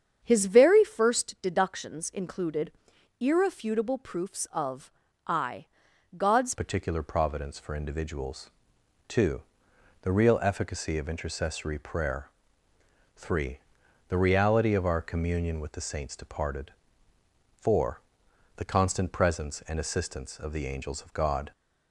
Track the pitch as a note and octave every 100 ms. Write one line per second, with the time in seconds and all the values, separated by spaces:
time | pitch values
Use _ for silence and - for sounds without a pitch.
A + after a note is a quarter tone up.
0 | _ _ - A3+ G3 A3 D4 G#4 G#4 -
1 | A3+ A#3+ - - F#3 E3+ F#3+ - G2+ C#3
2 | E3+ G3 F3 - E3+ D3+ D#3+ _ _ _
3 | _ _ B3 E4+ G4 - A3 A3 A3 C4
4 | - F3 F#3+ - - E3 C#3 C3 - _
5 | _ _ - E3 B2+ G2+ - _ _ _
6 | _ F3 G3 A3+ B3+ - - F#2+ - E2
7 | D#2 E2 D#2 D2 C#2+ - - D2+ D2 D2+
8 | D#2+ D2 C2 C2 - _ _ _ _ _
9 | _ - F#2 C2 _ _ _ _ _ _
10 | F#2 F#2+ A#2 A2 G2 - G2+ F2+ - D#2+
11 | C#2+ D#2+ E2 - E2 - D#2+ D2+ - F2
12 | D2 C2+ - _ _ _ _ _ _ _
13 | _ _ - E2+ C2+ C2+ _ _ _ _
14 | _ F#2 F#2 F#2+ G#2 A2+ A2+ G2+ F2+ E2
15 | - E2+ E2+ F2 E2+ D#2+ D2 - - D2+
16 | C2+ - - - D2 C#2 - _ _ _
17 | _ _ _ _ _ _ A2+ G2 A#1+ -
18 | _ _ _ _ _ - - F#2+ F#2+ -
19 | F2+ - F2+ E2 D2+ - - D#2+ D#2 F#2
20 | - - C2 - D#2 D2+ C2+ C2+ C2+ C#2
21 | - - D#2 C#2 D2 _ _ _ _